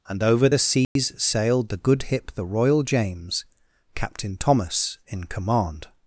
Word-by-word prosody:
And 95 +2 -5
over 115 +5 +5
the 145 0 +3
seas 130 +1 +2
sailed 115 +1 +2
the 100 - -5
good 130 +8 +2
hip 130 - -5
the - - -7
Royal 125 +10 +2
James, 95 -9 -2 0.5
Captain 95 -3 -7
Thomas 120 - +1
in 90 -3 -9
command. 95 -6 -3
115 Hz, 150 wpm, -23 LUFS, 95-130 Hz, 0.5 s, over